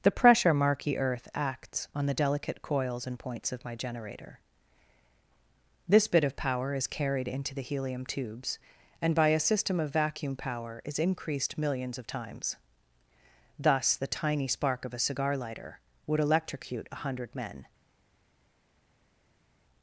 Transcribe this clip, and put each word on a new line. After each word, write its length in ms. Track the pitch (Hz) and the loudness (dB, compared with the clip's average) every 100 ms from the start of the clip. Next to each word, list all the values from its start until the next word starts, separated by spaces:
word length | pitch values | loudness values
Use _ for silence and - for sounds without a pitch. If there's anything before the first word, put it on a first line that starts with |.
The 80 | 208 | 4
pressure 420 | - 247 233 180 | 8 8 8 6
marky 440 | 147 143 139 147 - | 6 4 2 0 0
earth 320 | 135 123 - | 0 -2 -6
acts 520 | - 143 131 - - - | -4 -4 -4 -10 -8 -6
on 120 | 147 143 | -2 0
the 80 | |
delicate 480 | 135 143 147 - - | 2 2 2 -2 -8
coils 420 | - 139 127 123 | -2 0 0 -2
and 140 | 127 123 | -6 -6
points 320 | 131 120 - | -6 -6 -6
of 120 | 123 | -6
my 120 | 123 | -8
generator. 640 | 117 127 120 107 - - - _ _ _ _ _ _ _ _ _ _ _ _ _ _ - | -8 -6 -6 -8 -10 -14 -18 _ _ _ _ _ _ _ _ _ _ _ _ _ _ 6
This 200 | 208 - | 6 6
bit 160 | 170 | 4
of 120 | 143 | 4
power 380 | - 139 127 131 | -2 -2 0 0
is 140 | 139 - | -2 -4
carried 400 | - 143 135 127 | -2 0 0 -2
into 260 | 131 139 | -4 -4
the 80 | 135 | -6
helium 460 | 127 139 135 127 127 | -4 -2 -2 -4 -4
tubes, 500 | - 117 113 - - - - _ _ | -4 -4 -6 -8 -8 -12 -20 _ _
and 140 | 165 | 2
by 140 | 160 156 | 4 4
a 120 | 156 | 4
system 400 | - 214 - 180 | 2 0 0 -2
of 140 | 151 | 0
vacuum 420 | 156 151 - 139 | 0 0 -2 -6
power, 460 | 135 139 120 117 117 | -4 -4 -6 -6 -8
is 120 | - 147 | -6 0
increased 600 | 175 180 - 143 - - | 0 0 -2 -2 -2 -2
millions 400 | 151 131 127 123 | 0 0 -4 -6
of 80 | 117 | -8
times. 480 | 127 110 - - - _ _ _ _ _ _ - - _ - | -8 -8 -8 -8 -8 _ _ _ _ _ _ -20 -20 _ 0
Thus, 360 | 135 135 - | 2 4 2
the 120 | - 135 | -2 -4
tiny 400 | - 151 151 135 | -2 0 0 -2
spark 380 | - 143 127 | 0 0 -2
of 80 | 127 | -6
a 40 | 120 | -4
cigar 380 | - 135 139 143 | -2 0 0 -2
lighter 420 | 117 113 - - _ _ - | -4 -8 -12 -14 _ _ -2
would 120 | 151 | 2
electrocute 680 | 151 160 - - - 120 - | 4 2 2 -12 -6 -6 -6
a 120 | - | -6
hundred 320 | 139 123 120 | -6 -4 -6
men!" 320 | 135 110 67 - _ _ _ _ _ _ _ _ _ _ _ _ _ _ _ _ _ _ _ _ _ | -6 -8 -10 -16 _ _ _ _ _ _ _ _ _ _ _ _ _ _ _ _ _ _ _ _ _